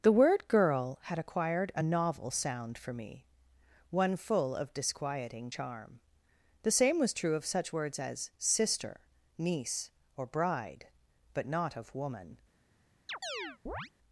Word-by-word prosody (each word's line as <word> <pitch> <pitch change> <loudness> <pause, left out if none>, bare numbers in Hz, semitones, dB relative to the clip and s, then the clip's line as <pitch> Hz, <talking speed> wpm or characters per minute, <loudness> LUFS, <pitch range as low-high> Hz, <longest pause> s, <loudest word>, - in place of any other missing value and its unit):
The 220 - +10
word 290 - +7
"girl" 140 - +4
had 170 -2 -4
acquired 170 +3 -1
a 160 - 0
novel 165 -5 0
sound 120 -2 -2
for 125 - -8
me, 120 +3 -12 0.6
one 190 +2 +3
full 160 -9 0
of 145 -1 -5
disquieting 130 -4 -3
charm. 120 -1 -9 0.6
The 220 - +2
same 260 +8 +7
was 250 -8 +3
true 165 -3 +1
of 155 -1 -2
such 180 -3 -1
words 150 -3 -3
as - - -5
"sister," - - +3 0.4
"niece," 165 -7 -2 0.3
or 130 - -5
"bride," 155 -1 -2 0.5
but - - -3
not 160 -4 -2
of 115 +2 -12
"woman." 125 - -8
155 Hz, 130 wpm, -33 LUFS, 125-180 Hz, 0.6 s, The